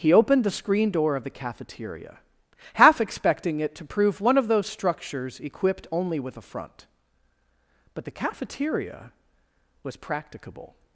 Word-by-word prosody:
He 155 - +4
opened 255 +7 +6
the 205 -4 -2
screen 210 +1 +1
door 155 -6 +1
of 135 - -5
the 135 - -11
cafeteria, 120 -3 -11 0.5
half 305 - +9
expecting 175 -6 -1
it 150 0 -4
to 165 - -14
prove 205 +6 0
one 240 +6 +4
of 270 -4 +3
those 215 -3 +2
structures 175 - -5
equipped 190 +6 -3
only 170 -1 -2
with 130 -1 -9
a - - -13
front. 90 - -13 1.1
But - - -11
the - - -13
cafeteria 295 +2 -5 0.7
was - - -10
practicable. - - -10
180 Hz, 150 wpm, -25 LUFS, 150-215 Hz, 1.1 s, half